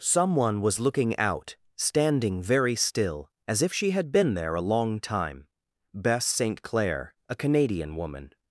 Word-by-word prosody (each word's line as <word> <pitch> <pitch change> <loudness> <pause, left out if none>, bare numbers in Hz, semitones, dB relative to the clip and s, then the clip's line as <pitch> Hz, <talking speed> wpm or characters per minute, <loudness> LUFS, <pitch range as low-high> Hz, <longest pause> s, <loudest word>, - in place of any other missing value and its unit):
Someone 140 - +3
was 110 +1 +1
looking 130 -2 +1
out, 105 -3 -2 0.2
standing 135 -11 +1
very 125 +4 +2
still, 95 - 0 0.2
as 110 0 +1
if 175 - +2
she 200 -1 0
had 190 -6 -2
been 190 - +4
there 80 -3 -3
a 85 +1 -3
long 110 0 0
time 80 -11 -5 0.5
Bess 115 +4 0
Saint 110 -4 0
Clair, 105 -7 -2 0.2
a - - -5
Canadian 125 - 0
woman. 75 -5 -9
110 Hz, 155 wpm, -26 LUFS, 90-135 Hz, 0.5 s, been